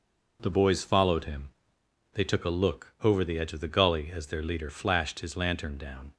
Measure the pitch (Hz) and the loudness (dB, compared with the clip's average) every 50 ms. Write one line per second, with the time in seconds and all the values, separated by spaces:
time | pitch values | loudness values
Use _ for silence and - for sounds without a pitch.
0 | _ _ _ _ _ _ _ _ - 101 87 95 98 98 92 82 - - 107 98 | _ _ _ _ _ _ _ _ -6 0 4 4 6 6 4 2 0 2 4 4
1 | 95 92 85 80 - - 73 69 69 69 _ _ _ _ _ _ _ _ _ _ | 6 4 2 0 -2 -6 -10 -10 -10 -14 _ _ _ _ _ _ _ _ _ _
2 | _ _ _ 104 95 - - - - 87 87 87 98 87 - - - - _ _ | _ _ _ -4 -2 0 -2 -2 0 -2 0 2 2 2 0 -2 -14 -20 _ _
3 | - 110 104 95 92 82 85 80 80 78 - 76 85 82 - 101 98 90 85 80 | 2 2 4 4 2 0 0 -4 -4 -4 -6 -8 -8 -2 2 4 4 4 4 0
4 | 73 78 87 85 80 - - 78 78 82 85 80 78 73 - - - 101 90 87 | -4 -6 -8 -10 -8 -6 -6 -6 -4 -4 -4 -4 -6 -8 -10 -4 0 2 2 2
5 | 80 - - - - 82 - 92 90 87 85 80 82 78 73 69 71 69 67 65 | 0 -2 -8 -10 -10 -8 -4 -2 -2 -2 -2 -4 -6 -8 -8 -8 -10 -12 -12 -14
6 | 65 69 _ | -16 -16 _